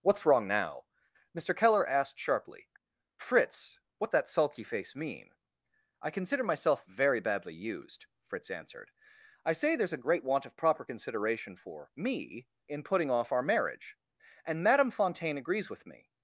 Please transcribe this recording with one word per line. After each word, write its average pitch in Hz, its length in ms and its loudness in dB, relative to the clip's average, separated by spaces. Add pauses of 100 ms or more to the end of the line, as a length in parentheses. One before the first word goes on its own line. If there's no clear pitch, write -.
"What's 202 220 4
wrong 123 220 6
now?" 90 380 0 (460)
Mister 170 220 -4
Keller 214 340 4
asked 139 300 0
sharply. - 520 -2 (480)
"Fritz! - 640 0 (180)
what 214 120 -4
that 151 180 2
sulky 147 360 0
face 98 320 -6
mean?" 85 400 -10 (680)
"I 151 80 -4
consider 202 340 -2
myself 160 440 2
very 127 320 2
badly 95 340 -2
used," 92 540 -8 (160)
Fritz - 260 -8
answered. - 400 -12 (560)
"I 165 80 2
say 302 220 0
there's 214 180 -2
a 127 120 -10
great 160 180 2
want 135 200 0
of - 140 -16
proper 156 280 2
consideration 110 720 -4
for 78 400 -14
Me, 131 520 -6 (200)
in 147 160 -8
putting 165 280 0
off 120 200 0
our 127 120 0
marriage. 139 520 -2 (480)
And 160 200 -4
Madame 262 260 4
Fontaine 170 480 -2
agrees 170 320 -4
with - 160 -12
me." 65 240 -20 (140)